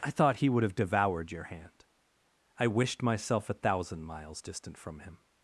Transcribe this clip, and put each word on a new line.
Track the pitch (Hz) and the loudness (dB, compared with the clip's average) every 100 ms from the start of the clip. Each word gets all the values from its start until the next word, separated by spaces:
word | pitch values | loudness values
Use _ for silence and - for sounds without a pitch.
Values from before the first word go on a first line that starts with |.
I | 147 | -4
thought | - 147 - | 4 4 4
he | 143 | 4
would | 120 | 4
have | 110 92 | 2 0
devoured | 95 101 101 85 82 | 2 4 4 0 -6
your | 85 | -10
hand. | 85 85 82 _ - _ _ _ _ _ _ - | -10 -14 -16 _ -20 _ _ _ _ _ _ 0
I | 120 | 2
wished | 107 123 - | 4 0 0
myself | 120 110 - 113 - | 0 0 2 0 0
a | |
thousand | - 117 95 87 82 | 0 2 0 -2 -8
miles | 80 78 76 80 | -8 -10 -12 -12
distant | - 87 - 78 | -12 -12 -12 -14
from | - 76 | -14 -14
him. | 73 85 _ _ | -16 -20 _ _